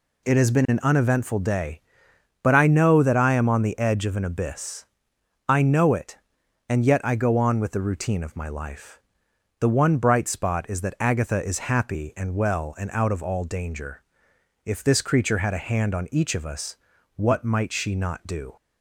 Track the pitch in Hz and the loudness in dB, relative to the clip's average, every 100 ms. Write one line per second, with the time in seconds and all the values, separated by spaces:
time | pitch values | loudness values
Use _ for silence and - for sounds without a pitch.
0 | _ _ 131 131 123 127 135 117 135 147 | _ _ 2 4 4 4 2 2 2 2
1 | 123 127 - 107 95 98 78 78 _ _ | 4 0 0 -2 0 -2 -4 -10 _ _
2 | _ _ _ _ 127 139 151 151 165 156 | _ _ _ _ 2 4 6 6 6 6
3 | 135 123 127 131 117 113 107 - 117 107 | 6 4 2 2 2 2 0 0 0 0
4 | 104 98 92 87 80 - - - _ _ | -2 -2 -4 -4 -6 -8 -12 -14 _ _
5 | _ _ _ _ - 139 139 147 170 98 | _ _ _ _ 0 2 4 4 4 2
6 | - - _ _ _ _ - 123 120 143 | -4 -20 _ _ _ _ -2 2 4 2
7 | 117 120 120 117 120 113 104 101 98 95 | 0 0 2 2 2 0 -2 -2 -2 -4
8 | - 95 78 - 76 73 76 71 - - | -2 -4 -4 -8 -10 -8 -10 -12 -20 -20
9 | _ _ _ _ _ _ 117 117 156 151 | _ _ _ _ _ _ 0 2 2 2
10 | 120 120 - - 95 87 - 95 95 - | 4 2 0 -4 -2 -2 -4 -6 -6 -2
11 | 117 120 117 104 95 90 - 127 - 78 | -2 0 0 -2 -2 -6 -2 -2 -2 -6
12 | 78 - 95 92 107 90 76 - 98 113 | -8 -6 -4 -2 0 -2 -6 -8 -8 -2
13 | 110 98 80 92 87 92 87 76 69 67 | -2 -2 -4 -4 -4 -6 -6 -8 -12 -14
14 | _ _ _ _ _ _ - 101 - 131 | _ _ _ _ _ _ -8 -2 2 0
15 | - 131 - 104 104 92 - 113 107 92 | 2 0 2 -2 -2 -4 -4 -2 0 -2
16 | 90 151 160 92 78 73 - - _ _ | -4 -2 -2 -4 -8 -10 -12 -14 _ _
17 | _ - 107 - 117 110 110 - 107 95 | _ -4 0 0 0 -2 -2 -4 -4 -2
18 | 92 82 - 85 65 - _ _ | -4 -6 -8 -8 -8 -16 _ _